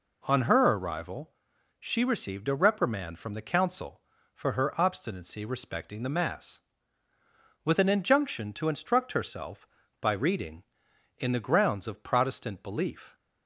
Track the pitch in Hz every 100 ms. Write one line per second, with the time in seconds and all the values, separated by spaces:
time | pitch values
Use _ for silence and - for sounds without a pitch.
0 | _ _ - 135 120 240 226 104 90 80
1 | 85 104 156 _ _ _ _ _ - -
2 | 247 240 - 98 117 139 190 - 147 104
3 | 85 85 110 104 - 180 185 - 78 -
4 | _ _ _ _ 139 107 139 - 180 180
5 | - 92 87 107 107 123 - 85 - 107
6 | 127 156 151 76 - - _ _ _ _
7 | _ _ _ _ _ _ - 165 190 202
8 | 180 277 285 - 104 101 156 147 - 247
9 | 247 - - 90 76 98 _ _ _ _
10 | 110 101 143 196 85 80 _ _ _ _
11 | _ _ 127 123 104 165 196 101 110 98
12 | - 123 131 - 113 95 101 104 - -
13 | - _ _ _